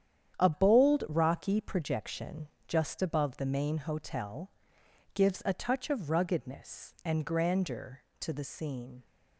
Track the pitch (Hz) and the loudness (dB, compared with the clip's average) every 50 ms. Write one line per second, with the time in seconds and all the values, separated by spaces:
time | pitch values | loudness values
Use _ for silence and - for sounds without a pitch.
0 | _ _ _ _ _ _ _ - 180 180 151 - 190 202 220 247 269 285 294 285 | _ _ _ _ _ _ _ 4 4 4 6 4 6 8 8 8 8 6 4 2
1 | - - 147 165 160 160 175 - - - 196 214 - - - 180 147 - 139 107 | 0 -2 0 2 2 2 2 0 0 0 0 0 -2 -2 -4 -4 0 0 -2 -2
2 | - - - - 117 - - 156 151 - _ _ _ - - 160 151 - - - | -2 -8 -10 -10 -10 -8 -8 -10 -10 -12 _ _ _ -2 0 0 0 -2 -2 -4
3 | 190 165 - 156 147 139 131 - 139 135 135 139 147 147 156 156 135 165 151 156 | -4 0 0 0 0 0 -2 -4 -2 -2 0 0 0 0 -2 -4 -4 -4 -6 -6
4 | - - - 131 104 101 104 120 180 - _ _ _ _ _ _ _ _ _ _ | -6 -6 -4 -4 -4 -6 -8 -10 -10 -12 _ _ _ _ _ _ _ _ _ _
5 | _ _ _ - 190 196 185 - - 180 185 - - - 254 262 - - 294 240 | _ _ _ 2 2 2 2 0 -4 -4 -4 -2 -2 -2 -2 -2 0 -4 -4 -4
6 | 165 139 160 170 185 175 190 143 - 123 135 151 - - - - - - _ - | -2 0 0 0 2 0 -2 -2 -2 -6 -12 -12 -14 -18 -18 -18 -18 -20 _ -10
7 | _ 170 156 156 147 - 165 165 165 175 180 190 185 - 123 113 104 101 127 - | _ -2 -2 -2 0 0 0 0 2 2 2 0 0 -2 -4 -6 -8 -12 -14 -18
8 | _ _ _ _ - - 147 135 143 - - - 160 147 135 123 120 131 127 127 | _ _ _ _ -6 -6 -4 -6 -6 -8 -8 -8 -6 -6 -6 -6 -8 -12 -16 -18
9 | - _ _ _ _ _ _ | -20 _ _ _ _ _ _